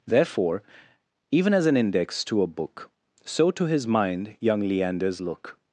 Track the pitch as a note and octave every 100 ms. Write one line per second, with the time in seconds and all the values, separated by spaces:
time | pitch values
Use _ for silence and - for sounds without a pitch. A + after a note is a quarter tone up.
0 | - A#2 E3 - F2 F2+ _ - - _
1 | _ _ _ D3+ F#3+ G3 D#3+ C3+ A2 F#2+
2 | E2+ - - G#2+ F2+ D#2+ D#2 - - _
3 | _ _ - - E3+ F#3 E3 D#3 A#2 A2+
4 | G2 F2+ G#2 - A2+ G#2+ G2 F#2+ F#2 F2+
5 | F#2+ F2+ F2+ D#2+ - - _